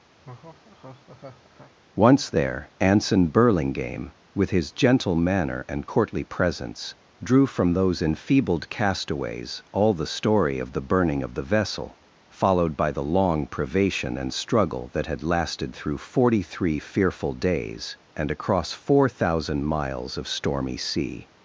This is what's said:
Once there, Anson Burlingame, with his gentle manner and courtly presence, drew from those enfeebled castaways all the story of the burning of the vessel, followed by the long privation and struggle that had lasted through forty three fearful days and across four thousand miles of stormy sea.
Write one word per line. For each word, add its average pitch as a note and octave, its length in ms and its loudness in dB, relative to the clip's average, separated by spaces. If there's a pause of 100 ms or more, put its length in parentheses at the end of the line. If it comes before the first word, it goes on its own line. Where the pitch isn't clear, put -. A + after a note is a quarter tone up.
(2000)
Once B2 340 6
there, C2+ 500 -2
Anson F#2+ 480 4
Burlingame, C#2+ 840 0 (240)
with G2 160 0
his E2+ 220 0
gentle B2 420 2
manner E2 540 0
and D2 180 -6
courtly G2 400 -2
presence, - 720 -4 (260)
drew B2+ 240 4
from F#2 280 2
those F#2 280 2
enfeebled F2 680 0
castaways C2+ 920 -4 (120)
all G#2+ 220 4
the D#2 120 -4
story F#2 500 0
of B1+ 140 -6
the C#2+ 100 -4
burning D2+ 400 2
of B1 140 -8
the C#2+ 80 -4
vessel, F#2+ 560 -2 (300)
followed F2 480 2
by D2+ 160 0
the C#2+ 100 -4
long D#2+ 420 2
privation D2 720 -2
and C2 160 -6
struggle C2+ 600 0
that D#2 140 -2
had C#2+ 140 -6
lasted D#2 540 -4
through D2 220 -4
forty A#2+ 440 2
three E2+ 380 -2
fearful E2 540 0
days B1+ 640 -4 (180)
and D2+ 160 -4
across E2+ 400 -2
four C#3 380 2
thousand E2 560 -2
miles C2+ 520 -4
of D2 120 -8
stormy C2+ 480 -4
sea. B1+ 500 -6 (180)